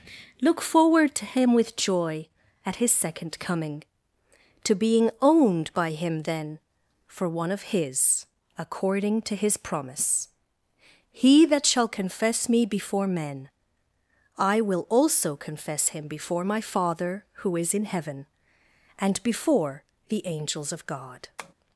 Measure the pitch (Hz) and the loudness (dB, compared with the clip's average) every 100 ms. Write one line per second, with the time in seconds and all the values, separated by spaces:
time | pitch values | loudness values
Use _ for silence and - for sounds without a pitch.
0 | - - - _ 285 330 - 320 320 320 | -20 -20 -20 _ 0 0 2 4 6 6
1 | 294 - 208 254 254 233 226 - - 180 | 4 0 -4 0 4 4 2 -2 -2 0
2 | 165 156 165 _ _ _ 190 - 240 - | -2 -6 -10 _ _ _ -8 -2 0 0
3 | 170 - 165 - - 170 156 147 - _ | -2 -6 -12 -10 -6 -4 -4 -10 -14 _
4 | _ _ _ _ _ _ - 196 220 226 | _ _ _ _ _ _ -2 0 4 4
5 | 226 - 269 320 247 170 160 - 165 156 | 2 4 4 6 6 2 -2 -2 -4 -2
6 | 170 160 156 160 151 156 _ _ _ _ | -4 -2 -4 -4 -6 -12 _ _ _ _
7 | _ - 180 165 170 202 - 202 143 131 | _ -6 -4 -2 -4 -4 -2 -2 -2 0
8 | - - - _ _ - 165 - 190 196 | 0 0 -4 _ _ -12 -10 -4 -2 0
9 | 208 220 - 202 208 - - 165 131 135 | 0 -2 -2 -2 0 -2 -4 -6 -6 -4
10 | - - - _ _ _ _ _ _ _ | -2 -2 -4 _ _ _ _ _ _ _
11 | _ - 254 285 320 294 - 254 226 - | _ 2 6 8 8 4 2 0 -2 -2
12 | 185 - 220 226 - 233 226 202 - 202 | -6 -2 -2 0 2 2 2 -2 -2 -2
13 | 196 180 147 139 135 _ _ _ _ _ | 0 -2 -4 -10 -14 _ _ _ _ _
14 | _ _ _ - 196 214 208 180 - 233 | _ _ _ -2 2 2 2 -2 2 4
15 | 311 - 165 147 - 151 - 151 - 165 | 4 2 -2 -4 -10 -10 -6 -2 -4 -4
16 | 151 151 - 175 185 214 - 202 175 165 | -10 -12 -4 -4 -2 -4 -2 0 0 0
17 | 175 190 _ - 196 170 170 202 208 185 | -4 -6 _ -6 -2 -2 -2 -2 -2 -4
18 | 151 135 135 _ _ _ _ _ _ - | -6 -12 -16 _ _ _ _ _ _ -4
19 | 196 190 233 - - 262 147 139 _ _ | -2 0 -2 -2 2 2 0 -8 _ _
20 | _ 214 175 156 151 160 147 170 - 139 | _ -6 -4 -6 -6 -6 -8 -10 -10 -10
21 | 131 127 - - - _ _ | -12 -18 -18 -18 -20 _ _